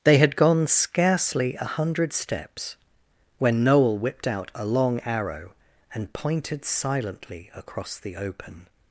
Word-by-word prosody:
They 150 -1 +9
had 145 0 +5
gone 160 0 +5
scarcely 175 -6 +3
a - - -6
hundred 160 0 -2
steps - - -6 0.6
when 120 -2 +2
Noel 130 -6 +5
whipped 125 +3 -4
out 95 -6 -6
a 105 - -7
long 120 +2 +1
arrow 110 -4 -5 0.4
and 105 -3 -8
pointed 150 -1 -4
silently 105 -10 -4
across - - -10
the 95 -3 -12
open. 100 -1 -11
130 Hz, 135 wpm, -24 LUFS, 110-150 Hz, 0.6 s, They